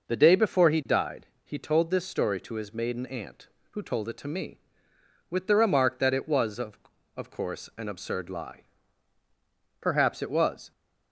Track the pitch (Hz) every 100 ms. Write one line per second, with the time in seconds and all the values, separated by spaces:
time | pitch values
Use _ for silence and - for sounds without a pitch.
0 | - 113 156 185 185 190 170 156 - 113
1 | 78 76 - _ _ 147 - 160 165 185
2 | - - 113 95 - 110 104 113 117 120
3 | 127 127 78 - - _ _ 208 - 120
4 | 104 - 147 175 131 - _ _ _ _
5 | _ _ _ 180 180 208 220 143 127 -
6 | 131 131 - 143 113 101 110 - _ _
7 | _ - 123 - 92 87 - - 104 92
8 | - 95 90 87 71 - _ _ _ _
9 | _ _ _ _ _ _ _ _ 175 147
10 | 131 - 131 151 135 67 - _ _ _
11 | _